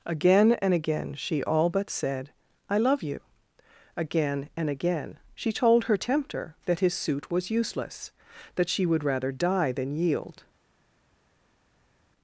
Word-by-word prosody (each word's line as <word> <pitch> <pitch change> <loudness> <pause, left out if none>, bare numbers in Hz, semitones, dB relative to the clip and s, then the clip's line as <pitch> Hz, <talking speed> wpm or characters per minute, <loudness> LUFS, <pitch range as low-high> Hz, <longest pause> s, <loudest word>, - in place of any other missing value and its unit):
Again 185 +7 +6
and 190 -1 +3
again 155 -3 -1
she 145 0 -2
all 160 +2 +2
but 195 +3 -2
said, 135 +1 -3 0.4
"I 205 - +2
love 260 +6 +3
you"; - - -5 0.8
again 150 -3 -1
and 160 -3 -1
again 165 +2 -3 0.2
she 225 - -2
told 230 +1 +4
her 215 -4 +3
tempter 250 - -3
that 175 0 +1
his 180 -2 +3
suit 145 -4 -3
was 180 +2 -1
useless, 230 +1 -3 0.4
that 180 -1 +1
she 185 +1 +1
would 160 -3 +1
rather 135 -1 0
die 175 0 +1
than 130 +1 -4
yield. 160 0 -2
170 Hz, 140 wpm, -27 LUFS, 145-195 Hz, 0.8 s, Again